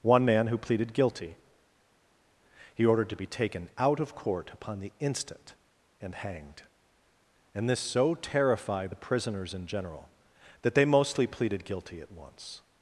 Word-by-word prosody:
One 125 Hz, +2 st, +7 dB
man 110 Hz, -1 st, +5 dB
who 115 Hz, +1 st, 0 dB
pleaded 115 Hz, 0 st, -1 dB
guilty, 115 Hz, -10 st, +1 dB, 1.4 s
he 115 Hz, -, +1 dB
ordered 115 Hz, -1 st, +5 dB
to 105 Hz, -, -6 dB
be 95 Hz, -, -8 dB
taken 95 Hz, -7 st, -4 dB
out 140 Hz, +4 st, +3 dB
of 145 Hz, -1 st, -4 dB
court 90 Hz, -3 st, -4 dB
upon 105 Hz, -2 st, -10 dB
the 100 Hz, +1 st, -11 dB
instant, 140 Hz, -4 st, -5 dB, 0.5 s
and -, -, -11 dB
hanged; 75 Hz, 0 st, -11 dB, 0.9 s
and 105 Hz, +4 st, -3 dB
this 125 Hz, -, +2 dB
so 125 Hz, +6 st, +2 dB
terrified 130 Hz, -, 0 dB
the 105 Hz, -, -11 dB
prisoners 100 Hz, -5 st, -3 dB
in 90 Hz, -2 st, -9 dB
general 90 Hz, -3 st, -8 dB, 0.5 s
that 120 Hz, -, +1 dB
they 140 Hz, 0 st, +8 dB
mostly 140 Hz, -2 st, +4 dB
pleaded 105 Hz, -6 st, -3 dB
guilty 90 Hz, -4 st, -9 dB
at -, -, -17 dB
once. -, -, -15 dB
115 Hz, 155 wpm, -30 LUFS, 95-125 Hz, 1.4 s, they